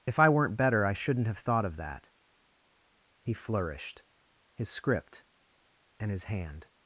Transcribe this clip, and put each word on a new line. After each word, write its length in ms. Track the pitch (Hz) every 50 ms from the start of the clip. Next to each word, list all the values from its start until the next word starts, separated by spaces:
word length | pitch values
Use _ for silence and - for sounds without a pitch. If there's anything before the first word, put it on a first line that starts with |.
| _
"If 140 | - - -
I 100 | 156 156
weren't 280 | 147 147 147 - 101
better 280 | 110 131 131 117 107 101
I 80 | 98 98
shouldn't 340 | - - - 135 123 117
have 100 | 110 104
thought 280 | - - - 117 113 107
of 120 | 92 80
that!" 320 | 80 80 76 69 - - _ _ _ _ _ _ _ _ _ _ _ _ _ _ _ _ _ _ _ _ _ _ _ _
He 100 | 120 113
flourished 720 | - - - 110 104 90 80 73 76 - - - - _ _ _ _ _ _ _ _ _ _ _
his 140 | - 117 -
script 540 | - - - 139 123 87 - - - - _ _ _ _ _ _ _ _ _ _ _ _ _ _ _ _
and 120 | 110 107
his 140 | 101 92 -
hand. 420 | - 113 95 87 78 73 80 - _ _ _ _